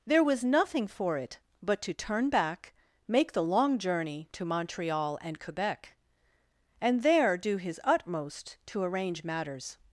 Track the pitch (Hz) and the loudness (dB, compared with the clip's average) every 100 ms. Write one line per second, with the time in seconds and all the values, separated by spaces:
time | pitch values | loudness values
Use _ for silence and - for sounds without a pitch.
0 | - 320 294 262 247 294 403 - 208 - | 4 4 6 2 4 4 4 0 -4 -2
1 | 185 147 127 - _ _ 180 202 - 170 | -2 -2 -4 -12 _ _ -2 0 -2 -6
2 | - 214 269 254 156 170 - _ _ _ | -4 0 2 2 2 -4 -14 _ _ _
3 | - 240 320 196 165 196 277 254 185 175 | 0 2 2 0 2 4 4 2 0 0
4 | 160 147 160 - 175 170 170 - 165 156 | -2 -6 -12 -8 -4 -2 -4 -6 -2 -2
5 | 151 147 165 156 - 156 202 151 - _ | -2 -4 -8 -10 -10 -4 -4 -4 -12 _
6 | _ _ _ _ _ _ _ _ 240 247 | _ _ _ _ _ _ _ _ 0 2
7 | 277 330 233 180 208 196 180 160 262 320 | 4 6 4 2 -2 -2 -4 -4 0 0
8 | - 165 147 - - - - 208 180 185 | 0 -6 -6 -12 -18 -20 -10 -4 -2 -2
9 | 190 160 165 160 151 135 - - _ | -4 -6 -6 -6 -6 -8 -12 -16 _